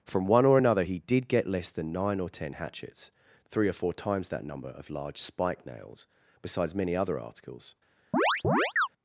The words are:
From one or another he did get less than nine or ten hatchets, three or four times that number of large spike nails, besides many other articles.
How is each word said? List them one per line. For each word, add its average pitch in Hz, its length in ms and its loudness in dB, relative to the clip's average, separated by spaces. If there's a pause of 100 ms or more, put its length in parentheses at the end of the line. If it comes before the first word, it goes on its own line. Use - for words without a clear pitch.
From 95 200 0
one 117 200 8
or 135 120 8
another 113 280 6
he 90 180 -2
did 127 280 2
get 120 200 2
less 92 240 -2
than 80 200 -4
nine 98 280 0
or 85 100 -4
ten 71 260 -8
hatchets, - 580 -12 (360)
three 107 220 2
or 87 40 0
four 87 200 -2
times 98 360 -4
that 65 160 -6
number 69 240 -10
of 67 200 -16
large 73 280 -6
spike - 480 -4
nails, 55 420 -16 (340)
besides 87 340 -2
many 90 200 0
other 87 240 0
articles. - 560 -14 (1300)